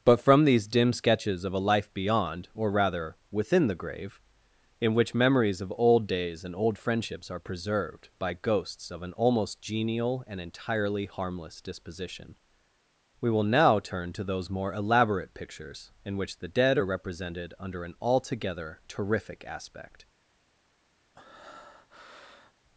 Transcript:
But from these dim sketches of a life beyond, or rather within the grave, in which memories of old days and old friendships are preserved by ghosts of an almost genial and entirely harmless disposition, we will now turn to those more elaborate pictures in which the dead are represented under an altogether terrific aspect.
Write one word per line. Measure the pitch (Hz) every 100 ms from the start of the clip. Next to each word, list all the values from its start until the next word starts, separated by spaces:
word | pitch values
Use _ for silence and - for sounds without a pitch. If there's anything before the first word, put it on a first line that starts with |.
But | - 120
from | - 139
these | 151 120 104
dim | 120 123
sketches | 117 - 110 107 92
of | 92
a | 95
life | 98 104 -
beyond, | 98 95 113 85 85 -
or | 110 110
rather | 101 98 87 80 - _
within | 104 104 185 131
the |
grave, | 87 82 - 95 - _ _ _ _ _ _
in | 117
which | 110 110
memories | 120 127 135 107 90
of | 92 92
old | 120 117 101
days | 92 87 80
and | 90
old | 87 113 101
friendships | - 117 - 82 -
are | 90
preserved | - 90 92 104 87 - - _
by | 92
ghosts | 90 113 104 - - -
of | 85
an | 90
almost | 90 120 123 - -
genial | - 110 113 113 120 131
and | 127 95
entirely | 87 - - 113 101 104
harmless | 101 - 92 90 78 -
disposition, | - - - 85 90 - - - _ _ _ _ _ _ _ _
we | 120
will | 110
now | 104 127 160 104
turn | - 92 87
to | 90
those | 98 95 85
more | 95 95
elaborate | 95 104 117 113 98 76
pictures | - 87 - 76 - - _
in | 101 98
which | 95 -
the | 90
dead | 123 131 147
are |
represented | 95 95 98 85 90 85 87 -
under | 95 90
an | 87 -
altogether | 117 127 - 117 98 85 80 80 -
terrific | - 101 107 - -
aspect. | - 82 - - - - - _ _ _ _ _ _ _ _ _ _ - - - - - - - _ - - - - - _ _ _